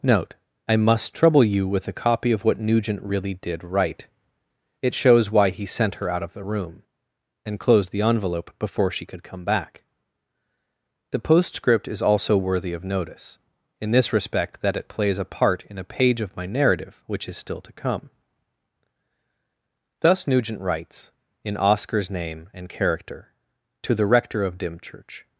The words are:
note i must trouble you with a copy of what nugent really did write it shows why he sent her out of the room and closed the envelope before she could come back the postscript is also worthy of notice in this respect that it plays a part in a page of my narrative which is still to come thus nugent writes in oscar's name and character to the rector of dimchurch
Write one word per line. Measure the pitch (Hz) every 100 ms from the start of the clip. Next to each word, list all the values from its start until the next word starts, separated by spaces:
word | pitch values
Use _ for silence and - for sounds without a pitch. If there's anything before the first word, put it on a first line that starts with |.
note | 135 104 - - _ _ -
i | 110
must | 107 113 -
trouble | - 165 151
you | 113 98 95
with | 98 -
a |
copy | - 120 117 123
of | 107
what | 110 98
nugent | 110 113 104 101
really | 101 101 98
did | 92 90 82
write | 87 95 87 - - _ _ _ _ _ _ _
it | 127
shows | - 131 120 104
why | 107 98
he | 92 101
sent | - 107
her | - 95
out | 87
of | 90
the | 107
room | 98 107 85 85 _ _ _ _ _ _
and | 110 104
closed | - 110 95
the | 101
envelope | 110 117 98 85 - _
before | 104 - 95
she | -
could | 98 87
come | - 92
back | 90 107 80 _ _ _ _ _ _ _ _ _ _ _ _ _ _
the | 123
postscript | - 165 - - - 113 -
is | 101
also | 95 104 - 101
worthy | 95 92 90
of | 85
notice | 95 98 82 - - - _ _ _ _
in | 110
this | 120 -
respect | 107 - 98 87 -
that | 101 90
it | -
plays | - 104 95
a |
part | 92 - 117 92
in | - 98
a | 92
page | - 127 117
of | 101 -
my |
narrative | 92 120 135 87 - _ -
which | 101 -
is | 92
still | - 85
to | -
come | - 131 104 - _ _ _ _ _ _ _ _ _ _ _ _ _ _ _ _ _ _ _
thus | 165 185 -
nugent | 127 117 104
writes | 92 80 82 - - _ _ _
in | 107 104
oscar's | 98 104 - 110 87
name | 90 85 80 82
and | 92 90
character | - 92 82 - 67 - _ _ _ _ _
to | - 107
the | 101
rector | 120 - 110
of | 98 90
dimchurch | 87 85 - - _ - _